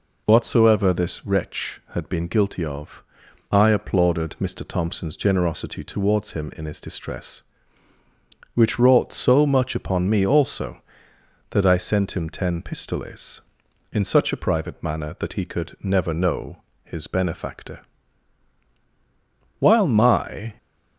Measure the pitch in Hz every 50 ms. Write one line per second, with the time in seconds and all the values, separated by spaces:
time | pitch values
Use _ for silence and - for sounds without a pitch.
0 | _ _ _ _ _ - 110 120 - - - 120 113 113 110 98 101 92 90 87
1 | 90 85 - - - 101 98 95 - - - - - - - - _ _ - 90
2 | 80 _ 87 82 85 85 - 110 101 95 - - 82 76 71 71 73 - - -
3 | _ _ _ _ - - _ _ _ _ - 101 107 110 107 104 - - - 92
4 | 87 87 82 82 80 78 - _ 95 90 - - 82 - - 92 85 82 - -
5 | - 78 76 - - 101 95 92 90 85 80 - - 76 - - 82 - - 104
6 | 98 101 107 104 - - - 80 76 76 - - 78 76 76 - - 80 - -
7 | - - 65 60 - - - - _ _ _ _ _ _ _ _ _ _ _ _
8 | _ _ _ _ _ _ - _ - _ _ 120 113 113 - - 120 127 131 117
9 | 76 - - - - - 127 143 151 143 135 131 127 - - - _ - 95 90
10 | 90 95 110 104 95 95 135 151 135 - - - - 62 - - _ _ _ _
11 | _ _ _ _ _ _ _ _ _ _ - 104 95 95 92 90 - - 107 101
12 | 101 - - 92 82 82 - - 92 90 87 85 - - - - - - 90 76
13 | - 50 - - - - - - _ _ _ _ _ _ _ _ _ _ - 107
14 | 98 - - - - - - - - - 85 80 78 87 76 _ - 80 78 80
15 | 76 76 - _ - 87 - 101 87 - - 90 80 - - _ - 98 98 95
16 | 87 90 78 82 90 87 71 60 57 69 85 _ _ _ _ _ _ _ - 82
17 | - - - 95 92 87 82 - - 71 - - - - 87 - _ _ _ _
18 | _ _ _ _ _ _ _ _ _ _ _ _ _ _ _ _ _ _ _ _
19 | _ _ _ _ _ _ _ _ _ _ _ _ 135 151 220 233 202 151 113 104
20 | 113 123 107 - - - - 76 107 113 - _ _ _ _ _ _ _ _